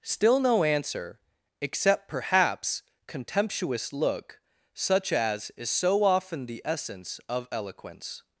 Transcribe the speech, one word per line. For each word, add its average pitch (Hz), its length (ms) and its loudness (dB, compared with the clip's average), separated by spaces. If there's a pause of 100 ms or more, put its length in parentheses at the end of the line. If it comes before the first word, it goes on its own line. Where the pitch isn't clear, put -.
Still 240 380 4
no 247 240 4
answer, 123 560 0 (420)
except - 460 0
perhaps 147 760 0 (240)
contemptuous 151 880 -2
look - 480 -2 (320)
such - 380 0
as 113 460 0
is 120 120 -6
so 202 340 2
often 185 420 2
the 117 200 -8
essence 107 600 -6
of 123 240 -4
eloquence. 98 720 -10 (160)